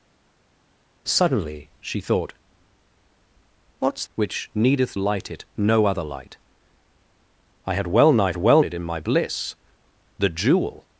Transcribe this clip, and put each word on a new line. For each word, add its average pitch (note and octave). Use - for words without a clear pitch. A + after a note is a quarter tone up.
Suddenly E2+
she -
thought, F#2
'What's -
which -
needeth B2+
light G2
it D#2+
no G#2+
other F#2+
light? C#2
I F#2
had F#2
well B2+
nigh G2
well A#2+
it E2+
in F2
my E2
bliss, A#2+
the F#2+
Jewel!' F2